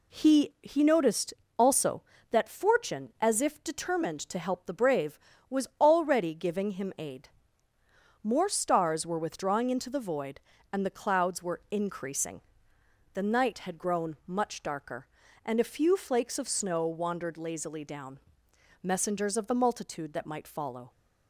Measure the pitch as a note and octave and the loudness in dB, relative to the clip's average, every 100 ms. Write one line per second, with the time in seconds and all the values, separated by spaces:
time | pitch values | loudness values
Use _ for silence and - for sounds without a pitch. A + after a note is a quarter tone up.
0 | _ - D#4 D4+ - _ - C#4+ D4 D#4+ | _ 2 6 6 4 _ -6 2 4 6
1 | C4 - - - _ - B3 - E3 A#2+ | 4 0 -6 -10 _ 4 4 6 0 -2
2 | _ - _ A3+ - - F#4+ A#4+ - C#3+ | _ -20 _ 0 0 0 4 4 2 -8
3 | A3+ _ A3+ A3 D4 - - - - F4+ | -8 _ 2 2 0 -2 -10 -8 -2 -2
4 | D#4+ D3 - F#3 E3+ F3+ - E3+ B3 A#3 | -2 -4 -8 -6 -4 -4 -6 2 4 4
5 | D3+ - _ _ _ C4 - _ D4 E4 | 0 -8 _ _ _ -6 -6 _ 6 6
6 | D4 B3+ E3+ D#3+ F3 E3 G3+ F#3 G3 - | 4 2 2 -2 -4 -2 -4 -4 -8 -6
7 | D#3 B2+ - _ _ _ _ _ _ _ | -10 -10 -18 _ _ _ _ _ _ _
8 | _ _ G#3+ C4 G4+ - - A#3+ E3 D#3+ | _ _ 0 2 2 -2 4 4 4 0
9 | E3 E3 D#3+ - F#3+ G#3 B3+ B3+ B3 C#4 | -2 -4 -4 -4 0 0 0 -2 -2 -6
10 | G3+ D3 C#3 C#3+ _ _ _ G3 F#3+ - | -4 -4 -6 -12 _ _ _ -2 -2 -2
11 | - F#3+ F3+ F3 F3 E3+ _ G#3 G3+ - | 0 2 2 -2 -6 -6 _ -4 -4 -6
12 | C3+ C#3 - F2+ _ _ _ _ _ _ | -8 -4 -4 -6 _ _ _ _ _ _
13 | _ G3 G3+ A#3 C4 - F#3 D#3+ F3+ F3 | _ -4 0 2 0 -2 -12 -6 -2 -2
14 | E3 D3+ - F#3 G#3 - D#3 C#3+ - B2 | -2 -8 -6 -4 -4 -6 -8 -8 -8 -12
15 | - _ - - - A3+ A#3 - D#4+ F#4+ | -14 _ -20 -14 -2 0 0 0 2 2
16 | - B3 A#3+ - B3+ - G3 E3 E3 E3 | 2 -2 0 -6 -4 -4 -2 0 -2 -2
17 | E3+ E3+ E3+ D#3+ E3 E3 D#3+ D#3 D3 D3 | -4 -2 -6 -6 -8 -6 -8 -10 -8 -10
18 | C3+ C3+ _ _ _ _ _ _ F3+ F#3 | -10 -16 _ _ _ _ _ _ -2 0
19 | - G3+ G#3 G#3 G#3 B3 B3 A#3 F#3+ - | 0 0 -2 -2 -2 2 2 0 -10 -10
20 | D#3 D#3+ - D3+ - - C#3 B2 B2 _ | -8 -8 -8 -10 -10 -8 -8 -8 -16 _
21 | _ _ | _ _